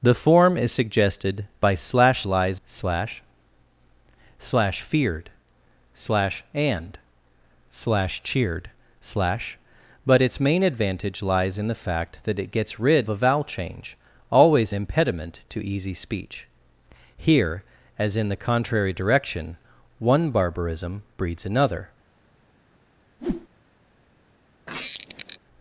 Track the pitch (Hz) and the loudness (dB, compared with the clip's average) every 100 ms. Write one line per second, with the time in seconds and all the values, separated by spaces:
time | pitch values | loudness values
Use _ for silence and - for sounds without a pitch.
0 | 120 120 156 170 180 175 117 - 113 110 | 4 4 6 6 6 4 0 0 0 2
1 | 101 - 98 98 101 _ 101 95 - 123 | 2 2 -4 -6 -10 _ 0 2 0 4
2 | 123 127 101 95 92 92 - - 95 85 | 4 4 0 0 0 -2 -8 -6 -2 -2
3 | 107 - _ _ _ _ _ _ _ _ | -4 -10 _ _ _ _ _ _ _ _
4 | _ _ - _ - 123 101 - - 156 | _ _ -20 _ -2 0 0 -2 -2 0
5 | 123 80 - _ _ _ _ _ _ - | 0 -4 -10 _ _ _ _ _ _ -8
6 | - 107 98 - - 143 147 90 87 - | 0 0 0 -4 -10 -4 -2 -2 -8 -18
7 | _ _ _ _ _ _ _ - - 104 | _ _ _ _ _ _ _ -6 -2 0
8 | 95 - - 135 107 82 - _ _ _ | 0 -4 -4 -2 -2 -4 -10 _ _ _
9 | - 107 90 107 - - _ _ _ _ | -6 -2 0 -2 -8 -14 _ _ _ _
10 | 131 127 127 - 139 170 190 117 101 92 | 4 4 4 2 0 2 0 0 -2 -2
11 | 101 - 98 92 95 95 107 117 - 85 | -6 -4 0 0 0 -2 -4 -4 -4 -4
12 | 82 - - 98 95 113 - - 123 156 | -4 -8 -6 -6 -4 -4 -4 -2 2 2
13 | 110 104 127 147 - - 87 - - - | 0 0 0 0 -4 -8 -8 -10 -18 -20
14 | _ _ _ 123 160 147 110 101 104 - | _ _ _ 6 8 6 2 -2 -2 0
15 | 165 87 82 - _ 107 98 98 95 90 | 0 -2 -8 -14 _ -8 -6 -6 -6 -8
16 | - 98 - - - _ _ _ _ - | -6 -8 -8 -16 -18 _ _ _ _ -20
17 | - - - 151 87 87 _ _ _ - | -20 -4 2 4 4 -4 _ _ _ -4
18 | 107 101 107 98 - 117 113 110 98 87 | -2 0 -2 -4 -2 -2 0 0 0 -2
19 | 95 135 - 85 80 85 _ _ _ _ | 2 2 0 -8 -8 -14 _ _ _ _
20 | 117 139 165 110 90 87 85 80 87 101 | 2 2 2 0 0 -2 -4 -4 -8 -10
21 | - - 90 85 - 117 139 87 92 _ | -14 -6 -6 -4 -2 0 0 -2 -10 _
22 | _ _ _ _ _ _ _ _ _ _ | _ _ _ _ _ _ _ _ _ _
23 | _ _ - - - _ _ _ _ _ | _ _ -6 -6 -10 _ _ _ _ _
24 | _ _ _ _ _ _ - - - - | _ _ _ _ _ _ -10 -6 -6 -8
25 | - - - - _ _ | -12 -12 -12 -16 _ _